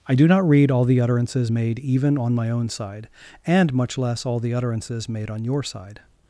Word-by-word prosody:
I 130 - +2
do 145 +5 +6
not 185 +1 +4
read 145 -2 +6
all 125 -1 +2
the 125 0 +3
utterances 120 0 -1
made 115 0 -2
even 135 +2 0
on 120 -1 -1
my 115 -1 -2
own 120 0 -2
side, 105 0 -10 0.4
and 170 -4 +3
much 125 0 -2
less 120 -1 -3
all 120 -1 -2
the 120 0 -4
utterances 115 -2 -5
made 110 -1 -7
on 110 +1 -8
your 135 +5 -3
side. 105 -5 -12
120 Hz, 220 wpm, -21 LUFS, 115-130 Hz, 0.4 s, do